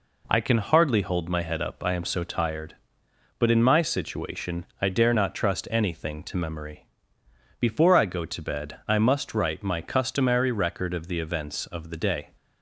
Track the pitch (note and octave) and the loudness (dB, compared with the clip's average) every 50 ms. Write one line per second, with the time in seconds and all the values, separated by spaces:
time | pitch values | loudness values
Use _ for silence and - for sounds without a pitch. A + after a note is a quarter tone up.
0 | _ _ _ _ _ - - A#2 - - B2 A2+ G#2 - - E3 E3+ D3+ A#2 G#2+ | _ _ _ _ _ 0 0 0 2 2 2 2 2 4 4 4 4 4 2 0
1 | F2+ - F#2 F2 E2 E2+ F2+ F2 E2+ E2 E2 D#2+ D#2+ E2 - _ - F#2 F#2 F2+ | 2 0 -2 -2 0 0 -2 -2 0 -2 -4 -4 -4 -6 -6 _ -2 -2 -2 -2
2 | E2+ - - F2+ E2+ - - - E2+ D#2+ D#2+ D#2 D#2 D#2 - _ _ _ _ _ | -4 -4 -4 -4 -4 -2 -2 -2 -2 -2 -2 -6 -8 -10 -14 _ _ _ _ _
3 | _ _ _ _ _ _ _ _ A#2+ A2+ A#2 A2+ A#2 C3 C#3+ E3 D#3+ - - F#2+ | _ _ _ _ _ _ _ _ 2 4 6 6 6 6 6 4 2 0 -2 -4
4 | D#2+ - - D#2+ D#2 - - - - F2 F2 F2 - _ _ _ - G2 F#2 A2+ | -4 -4 -6 -6 -6 -6 -8 -8 -6 -4 -4 -4 -6 _ _ _ -2 0 2 4
5 | A#2 A#2 A#2+ A2 G2+ F#2+ - - - G2+ F#2+ - - - A2+ A#2 A2 F#2 E2 - | 4 4 4 2 2 0 -2 -2 0 0 0 -2 -4 -2 0 0 0 0 -2 -4
6 | - D#2+ D2+ D2+ - - - F2+ E2+ D#2+ D#2+ D#2 D2+ D2+ D2+ - _ _ _ _ | -6 -6 -6 -6 -10 -4 -4 -2 -2 -2 -4 -8 -8 -10 -12 -14 _ _ _ _
7 | _ _ _ _ _ _ _ _ _ _ _ _ A#2+ A2+ - - D#3+ F3+ F#3 D#3 | _ _ _ _ _ _ _ _ _ _ _ _ -2 -2 2 4 4 6 6 6
8 | A2+ F#2 F2 F2 E2 D#2+ - - D2+ D#2+ D2 D2 D2+ D2+ - - _ - G#2+ G#2+ | 4 2 -2 -4 -4 -4 -8 -8 -6 -6 -4 -4 -6 -8 -12 -12 _ 0 2 4
9 | A2 A#2+ C#3 C3+ - - - A2 F2+ D#2+ D#2+ - G#2 G2 F2+ E2 D#2+ - - B2+ | 4 4 2 0 -2 -4 -2 -2 0 0 -2 -4 -4 -4 -4 -4 -6 0 0 0
10 | B2 - - C#3 C3 B2+ B2 B2 C3 B2+ A#2+ G#2 F2+ E2+ - - F#2 F2 F2 E2+ | 0 0 0 0 2 2 2 2 0 0 0 0 -2 -2 -2 -2 -4 -2 -2 -4
11 | E2 F2 F2+ E2 E2 D#2+ E2+ D#2+ D2+ D2+ - - - - - E2+ E2 E2 E2 E2 | -4 -4 -4 -4 -2 -2 -4 -4 -4 -6 -8 -10 -10 -8 -8 -10 -8 -8 -6 -2
12 | G#2 G2+ E2+ D2 - - _ _ _ _ _ _ | 0 0 -2 -2 -6 -12 _ _ _ _ _ _